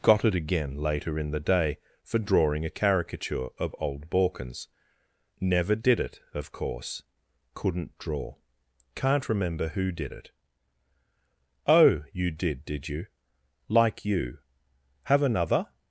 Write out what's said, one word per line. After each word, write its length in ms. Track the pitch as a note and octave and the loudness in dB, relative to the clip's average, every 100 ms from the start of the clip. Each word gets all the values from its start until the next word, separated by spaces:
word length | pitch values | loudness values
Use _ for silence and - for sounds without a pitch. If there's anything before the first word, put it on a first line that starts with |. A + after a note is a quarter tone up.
Got 240 | A2+ G#2+ | 4 4
it 80 | A2+ | 2
again 440 | F#2 D#2 E2+ C#2+ C#2 | 0 -2 -2 -2 -2
later 420 | D2+ D2+ - D#2 | -2 -2 -2 -4
in 120 | D2+ | -4
the 80 | D2 | -4
day 380 | D2 F#2 D#2+ D2 _ _ | 0 2 0 -4 _ _
for 140 | - A#2 | -4 -4
drawing 480 | G2+ F#2+ D#2 D2+ | 2 4 4 0
a 40 | D#2+ | -4
caricature 800 | - G#2 F#2+ E2+ - - C#2 B1+ - | 0 2 2 0 -8 -4 -4 -6 -4
of 160 | E2 - | -6 -2
old 300 | D2+ C#2+ D#2 | -6 -6 0
Borkins. 580 | F#2 F#2 - B1+ B1 - _ _ _ _ _ _ _ | 2 2 -2 -10 -10 -16 _ _ _ _ _ _ _
Never 360 | F#2 F2+ F2 | 2 2 2
did 240 | A2 B2 G#2 | 0 2 2
it, 220 | C#2 - _ | -2 -8 _
of 180 | D2+ C#2+ | -8 -8
course. 520 | - C#2+ A#1+ - - _ _ _ _ _ | -6 -6 -6 -10 -14 _ _ _ _ _
Couldn't 440 | - G2+ F2 D#2+ _ | -4 -2 -2 -6 _
draw. 380 | - D2 A#1 - _ _ _ _ _ | -6 -6 -6 -12 _ _ _ _ _
Can't 340 | - C3+ C#3+ - | -4 0 0 0
remember 400 | G#2 F2+ D#2+ D#2+ | 0 0 -2 -4
who 220 | G2 F#2+ | -2 -2
did 200 | E2 C2+ | -2 -8
it. 200 | A1+ - _ _ _ _ _ _ _ _ _ _ _ _ _ - | -8 -16 _ _ _ _ _ _ _ _ _ _ _ _ _ 2
Oh, 360 | E3 D3+ D#2 D2 | 6 6 4 -6
you 200 | F2+ F2+ | -4 -4
did, 340 | D#2+ F2 C2+ | 0 -4 -4
did 240 | C#2 D2 C#2 | -6 -8 -6
you? 160 | D2 - _ _ _ _ _ - | -8 -8 _ _ _ _ _ 0
Like 360 | A2+ A2+ - | 2 2 0
you. 360 | G#2 F#2+ B1 D2 _ _ _ _ _ _ | -2 -2 -2 -8 _ _ _ _ _ _
Have 180 | - C#3+ | 0 2
another? 460 | C#3 G2+ E2 C3 G#3 _ _ | 2 0 2 0 -2 _ _